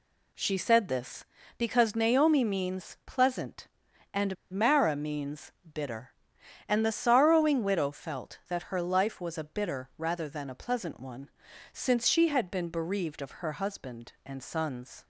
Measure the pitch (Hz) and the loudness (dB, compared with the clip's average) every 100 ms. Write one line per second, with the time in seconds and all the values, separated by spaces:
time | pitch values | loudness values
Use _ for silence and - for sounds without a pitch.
0 | _ _ _ - - 196 - 233 185 131 | _ _ _ -8 -4 -4 4 2 4 -4
1 | 123 - - _ - _ 233 247 226 220 | -4 -16 -20 _ -20 _ 0 2 2 2
2 | 226 254 311 302 226 196 180 185 - - | 2 4 6 4 2 0 0 -4 -8 -20
3 | - - 254 220 127 - - _ _ _ | -8 2 2 2 -8 -10 -20 _ _ _
4 | _ 196 202 185 _ 190 233 294 190 147 | _ -2 -2 -4 _ 0 4 4 4 2
5 | 151 151 143 151 - _ 160 151 143 113 | -2 -4 -4 -8 -12 _ -10 -6 -6 -6
6 | 127 _ _ _ - - - 214 220 214 | -10 _ _ _ -20 -20 -2 0 0 0
7 | 240 240 302 330 302 277 196 190 143 - | 4 6 8 6 4 2 2 2 0 -4
8 | - 139 - - _ 175 - 185 175 185 | -8 -8 -8 -16 _ -6 -4 -4 0 2
9 | 214 - 175 165 151 - 196 135 131 - | 2 -2 -6 -6 -6 -4 -4 -4 -8 -6
10 | 160 170 151 151 139 123 - 247 180 - | -4 -2 -4 -6 -8 -8 -4 -2 -2 -8
11 | 135 123 139 _ - - - - - 247 | -10 -12 -14 _ -20 -20 -20 -6 0 2
12 | - - 330 285 185 185 170 165 165 202 | 2 2 2 2 -2 -4 -4 -4 -2 -2
13 | 165 - 139 - 165 143 196 - 131 117 | -4 -6 -12 -6 -6 -4 -6 -6 -12 -12
14 | 120 _ - 135 - 160 160 123 123 - | -14 _ -10 -10 -6 -4 -2 -4 -10 -18